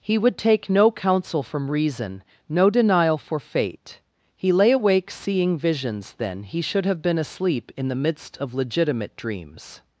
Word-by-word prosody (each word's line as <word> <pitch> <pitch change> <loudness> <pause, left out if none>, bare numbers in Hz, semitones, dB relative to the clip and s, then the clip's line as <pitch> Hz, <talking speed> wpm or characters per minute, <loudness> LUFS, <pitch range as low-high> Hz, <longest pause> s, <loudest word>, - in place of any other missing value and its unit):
He 215 +2 0
would 245 +3 +2
take 220 -2 +2
no 205 +4 +6
counsel 185 -7 0
from 140 +2 -5
reason, 125 -11 -3 0.3
no 180 +5 +5
denial 185 -8 +4
for 155 0 -5
fate. 135 - -5 0.4
He 185 - +1
lay 200 +6 +6
awake 200 -7 +3
seeing 180 -3 -1
visions 130 - -3
then 100 -5 -6
he 105 - -5
should 195 +4 -1
have 190 -4 -1
been 170 -1 +1
asleep 160 -3 -3
in 135 -1 -3
the 130 - -3
midst 150 +4 -3
of 130 -2 -7
legitimate 130 -3 -1
dreams. 90 -9 -10
160 Hz, 170 wpm, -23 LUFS, 130-190 Hz, 0.4 s, no